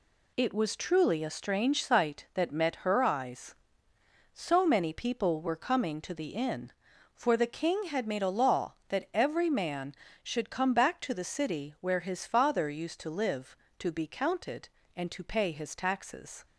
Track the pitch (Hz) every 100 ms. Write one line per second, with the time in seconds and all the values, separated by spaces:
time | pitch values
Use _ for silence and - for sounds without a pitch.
0 | _ _ _ - 247 208 214 - - 370
1 | 320 160 156 - - 196 247 285 - 226
2 | 156 147 - - 175 151 160 - 185 208
3 | 247 143 127 123 - - _ _ _ _
4 | _ _ _ - - 349 359 220 165 160
5 | 240 247 185 156 170 160 - 262 180 151
6 | - 160 156 202 262 123 123 _ _ _
7 | _ _ 240 233 240 - 320 392 359 285
8 | 214 208 190 196 262 151 101 _ _ 196
9 | - 208 285 320 339 262 165 143 135 -
10 | - - - - - - 262 240 277 349
11 | - 202 214 - 285 156 147 - 180 180
12 | 170 180 - 233 285 202 151 147 165 -
13 | 160 165 220 135 135 - _ _ 180 165
14 | 156 - 294 359 - 117 - _ _ -
15 | 175 - 175 220 190 147 151 - 185 190
16 | - - - - -